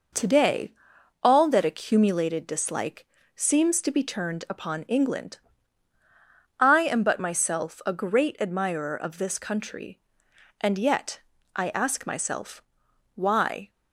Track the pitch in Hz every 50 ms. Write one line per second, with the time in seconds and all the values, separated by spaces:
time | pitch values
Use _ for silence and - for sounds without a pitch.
0 | _ _ _ - - 190 269 294 269 180 - - - - _ _ _ _ - -
1 | _ _ _ _ - 247 262 285 330 320 254 202 170 160 - - - - 226 214
2 | 214 202 185 170 165 165 165 160 156 - 156 156 - - 160 - 107 151 - -
3 | - _ _ _ _ _ _ - - - 285 294 320 339 330 - - 285 277 294
4 | 269 - - 202 180 170 165 165 - - 190 - - 175 156 160 156 - 226 269
5 | 277 254 - 90 - - - _ _ _ _ _ _ _ _ _ _ _ _ _
6 | _ _ _ _ _ _ _ _ _ _ _ - 254 269 294 320 330 - - 233
7 | 202 214 - - 185 175 170 - - - 170 165 156 165 - - - 196 180 175
8 | 214 180 196 247 294 302 - - 214 185 175 190 190 190 170 156 147 147 151 -
9 | - 170 160 170 190 190 - - - - 208 214 214 - - - - - 190 _
10 | _ _ _ _ _ _ _ _ - _ _ _ - 208 196 190 220 285 269 -
11 | - - - - _ _ _ _ _ _ _ - 185 175 - - 240 269 - -
12 | - - - - - - 147 - - - - - _ _ _ _ _ _ _ _
13 | _ _ _ 202 180 196 214 220 175 - - - 196 _ _ _ _ _